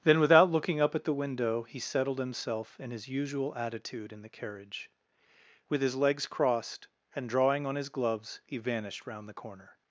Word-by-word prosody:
Then 155 0 +7
without 160 +4 +9
looking 160 -1 0
up 150 +2 +3
at 155 - -2
the 155 - 0
window 125 -5 -2
he 120 +3 -12
settled 135 +2 -1
himself 120 -3 -5
in 130 -2 -9
his 110 -3 -9
usual 140 +1 -3
attitude 115 -2 -7
in 105 -1 -14
the 110 - -16
carriage, 100 -2 -10 0.8
with 145 -2 0
his 130 -1 +1
legs 140 +1 +2
crossed, 120 -3 -1 0.3
and 130 -4 -5
drawing 135 +4 +3
on 135 0 -3
his 140 -1 -4
gloves 115 -5 -3
he 135 - -7
vanished 115 -4 -5
round 105 -3 -11
the - - -13
corner. 95 -4 -15
130 Hz, 190 wpm, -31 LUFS, 115-140 Hz, 0.8 s, without